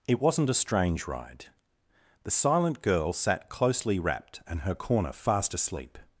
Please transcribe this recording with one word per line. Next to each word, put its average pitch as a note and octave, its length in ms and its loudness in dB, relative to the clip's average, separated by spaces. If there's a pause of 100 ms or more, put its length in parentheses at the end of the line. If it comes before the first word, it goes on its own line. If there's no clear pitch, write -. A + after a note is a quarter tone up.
It A#2+ 120 2
wasn't D3 300 2
a C3 40 0
strange F2+ 540 0
ride. B1 380 -10 (760)
The G2+ 80 -6
silent D#3+ 500 2
girl F2 320 2
sat - 360 -2
closely A#2+ 500 0
wrapped E2 460 -4
and D#2+ 160 -6
her F#2 140 -2
corner, G#2 360 0
fast - 420 0
asleep. C#2 440 -6 (240)